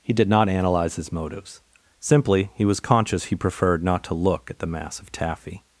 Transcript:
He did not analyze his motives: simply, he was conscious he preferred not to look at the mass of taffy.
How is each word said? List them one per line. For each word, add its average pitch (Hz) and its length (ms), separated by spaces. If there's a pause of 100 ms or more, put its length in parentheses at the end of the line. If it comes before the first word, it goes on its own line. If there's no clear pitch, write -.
He - 120
did 110 160
not 107 200
analyze 90 460
his 82 160
motives: 80 500 (380)
simply, 101 560
he 107 100
was 101 140
conscious 107 460
he - 100
preferred 87 480
not 90 220
to - 80
look 87 360
at - 100
the - 80
mass 80 320
of - 120
taffy. 82 520 (160)